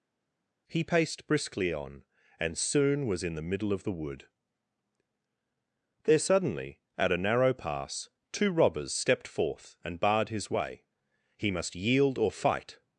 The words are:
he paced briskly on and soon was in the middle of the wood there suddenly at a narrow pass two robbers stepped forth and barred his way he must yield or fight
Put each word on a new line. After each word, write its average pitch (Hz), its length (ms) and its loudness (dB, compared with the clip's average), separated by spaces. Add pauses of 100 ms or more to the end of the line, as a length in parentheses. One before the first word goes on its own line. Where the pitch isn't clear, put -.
(680)
he 160 160 -2
paced - 420 0
briskly 104 460 0
on 71 320 -8 (340)
and 82 200 -2
soon 143 480 2
was 92 160 -2
in 85 120 -4
the 78 140 -6
middle 98 240 -2
of 95 120 -4
the 107 80 -2
wood 73 340 -8 (1800)
there 156 140 6
suddenly 110 640 0 (180)
at 90 140 4
a 87 60 2
narrow 120 360 2
pass 71 540 -6 (240)
two 208 180 0
robbers 90 420 2
stepped - 360 0
forth - 540 -4
and 85 180 -8
barred 107 280 2
his 107 220 -6
way 76 340 -4 (520)
he 107 140 0
must 87 240 -4
yield 127 420 2
or 104 140 2
fight - 480 -2 (200)